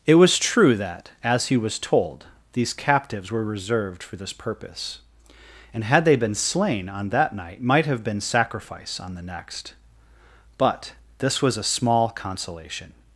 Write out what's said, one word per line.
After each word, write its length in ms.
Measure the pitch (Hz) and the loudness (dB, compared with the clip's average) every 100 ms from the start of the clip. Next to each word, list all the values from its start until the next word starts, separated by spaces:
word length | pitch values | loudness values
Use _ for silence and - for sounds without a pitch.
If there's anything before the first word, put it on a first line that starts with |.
| - | 8
It 80 | |
was 240 | 165 180 - | 8 8 6
true 360 | - 247 175 107 | 0 6 6 4
that, 340 | 95 87 - _ | -2 -8 -16 _
as 240 | 117 123 - | 0 0 2
he 100 | 127 | 0
was 220 | 107 - | 0 -6
told, 460 | - 135 87 67 - _ _ | 2 2 2 -8 -20 _ _
these 200 | 123 117 | -4 -4
captives 580 | - - 139 - 104 90 | -2 0 0 0 -10 -4
were 140 | 113 | -4
reserved 580 | 107 107 92 117 101 90 | -4 -6 -2 -2 -2 -8
for 140 | - 90 | -14 -12
this 160 | 98 | -12
purpose, 680 | - - - - - - - _ _ - - - - - | -10 -10 -10 -12 -12 -12 -14 _ _ -20 -20 -20 -20 -12
and 100 | 117 | -8
had 200 | 107 151 | 4 4
they 120 | 165 123 | 6 4
been 180 | 110 | 2
slain 540 | 104 - 170 202 110 92 | -2 -2 0 0 -2 -6
on 220 | 98 101 | -6 -2
that 240 | 120 151 | 0 0
night 280 | 101 85 92 | -4 -12 -6
might 240 | 123 143 151 | 2 2 2
have 180 | 123 | -2
been 160 | 110 104 | -4 -4
sacrifice 800 | - 120 117 110 - 90 - - | 0 0 0 -4 -12 -16 -12 -12
on 140 | 92 | -10
the 80 | 87 | -12
next; 520 | 87 85 85 - - - - - _ - - - - - | -10 -12 -12 -16 -16 -20 -20 -20 _ -20 -20 -20 -20 0
but 360 | 131 - - - _ _ | 2 2 -12 -20 _ _
this 220 | 131 - | -4 0
was 160 | 135 110 | 0 0
a 60 | |
small 460 | - - 120 117 113 | -4 -2 2 2 0
consolation. 840 | - 98 95 - 82 80 - 87 - _ | -4 -10 -10 -10 -12 -12 -14 -14 -20 _